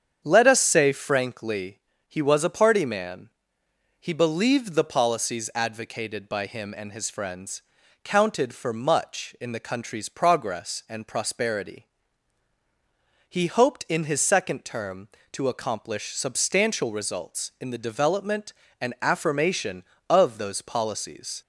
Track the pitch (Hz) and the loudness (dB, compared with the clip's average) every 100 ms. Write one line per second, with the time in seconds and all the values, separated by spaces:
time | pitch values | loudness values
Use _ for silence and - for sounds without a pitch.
0 | _ _ 147 196 247 262 - 170 143 135 | _ _ 6 8 8 6 4 4 4 2
1 | - 139 127 - 113 104 92 - _ _ | 0 0 0 -6 -4 -4 -4 -12 _ _
2 | _ 156 143 147 170 - 220 208 139 104 | _ -2 4 4 2 4 4 4 0 -4
3 | 90 95 107 _ _ _ _ _ _ _ | -6 -12 -16 _ _ _ _ _ _ _
4 | - 151 165 160 240 277 226 156 156 139 | -8 2 2 4 4 4 2 0 2 2
5 | 120 113 - 120 110 117 117 110 113 - | 2 0 -2 -4 -4 -2 -2 -4 -10 -8
6 | 110 107 101 104 101 117 104 98 104 107 | -8 -8 -6 -6 -4 -8 -10 -10 -12 -8
7 | - - 98 90 95 - _ _ _ _ | -8 -6 -8 -8 -12 -14 _ _ _ _
8 | - 202 214 190 127 - 127 113 139 156 | 0 2 2 0 -6 -4 -6 -4 2 0
9 | - - - - 120 113 - 123 113 113 | 0 -12 -14 -12 -10 -8 -6 -8 -6 -10
10 | - - 170 165 110 87 - - _ 113 | -10 2 4 4 2 -8 -8 -12 _ -12
11 | 110 120 107 - 117 107 92 - _ _ | -6 -6 -6 -2 -2 -2 -6 -14 _ _
12 | _ _ _ _ _ _ _ _ _ _ | _ _ _ _ _ _ _ _ _ _
13 | _ _ _ 180 170 - 269 - - 165 | _ _ _ -4 0 4 4 4 -4 -2
14 | 156 143 - 190 - 143 - 120 101 92 | -2 0 2 2 2 -8 -6 -8 -8 -10
15 | 101 _ _ - 131 - 135 110 - 104 | -16 _ _ -4 -2 -2 -4 -4 -4 -6
16 | - - 135 - - 190 220 214 127 107 | -6 -6 -4 -2 0 2 2 0 -4 -4
17 | 104 95 82 - - _ 131 120 113 110 | -4 -6 -6 -8 -10 _ -8 -6 -6 0
18 | 147 196 196 208 208 _ _ _ 123 - | 0 0 -4 -6 -6 _ _ _ -8 -2
19 | 143 175 165 143 170 185 107 92 _ _ | 0 0 0 2 0 0 -6 -10 _ _
20 | _ 175 156 107 101 98 - 120 110 101 | _ 4 4 0 -6 -6 -4 -2 -2 -4
21 | - 73 - - | -10 -12 -12 -12